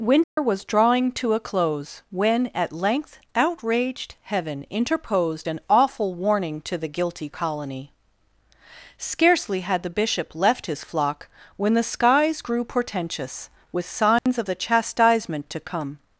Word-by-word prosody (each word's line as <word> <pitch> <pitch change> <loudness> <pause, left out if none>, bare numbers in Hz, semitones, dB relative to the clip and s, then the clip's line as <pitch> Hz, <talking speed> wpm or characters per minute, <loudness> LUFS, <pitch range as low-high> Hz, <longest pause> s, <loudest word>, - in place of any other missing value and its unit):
Winter 300 +7 +3
was 210 -8 -1
drawing 245 +4 +4
to 235 -3 0
a - - 0
close, 160 -9 -2
when, 225 +6 +1
at 175 -3 -1
length, 210 - -2 0.2
outraged 250 -6 0
Heaven 155 -8 -4
interposed 200 - -1
an 160 -1 -4
awful 230 -7 +4
warning 180 -4 -1
to 175 +3 -4
the 160 -1 -5
guilty 170 0 -4
colony. 145 -3 -6 1.1
Scarcely 330 - +3
had 185 -1 -2
the 180 - -4
bishop 185 -2 -1
left 200 +8 +2
his 155 -4 -5
flock 145 -2 -2 0.3
when 210 +2 +2
the 230 0 +4
skies 290 +8 +3
grew 240 0 -2
portentous 180 - -4 0.2
with 175 0 -3
signs 235 +5 +2
of 230 - -1
the 185 -2 -3
chastisement 225 -7 +2
to 155 +1 -8
come. 150 -4 -7
200 Hz, 140 wpm, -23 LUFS, 165-235 Hz, 1.1 s, drawing